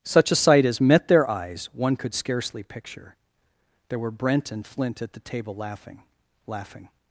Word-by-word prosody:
Such 165 0 +4
a - - +3
sight 145 -5 +6
as 120 0 -1
met 145 +6 +5
their 160 -8 +5
eyes 90 -5 -7
one 130 +2 -1
could 125 -4 -8
scarcely 120 -1 -5
picture. - - -17 0.7
There 125 - -6
were 115 0 -6
Brent 130 +4 -2
and 105 -1 -10
Flint 125 -2 -7
at 115 - -10
the - - -17
table 110 -2 -10
laughing 105 -1 -13 0.4
laughing. - - -13
120 Hz, 175 wpm, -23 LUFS, 110-135 Hz, 0.7 s, sight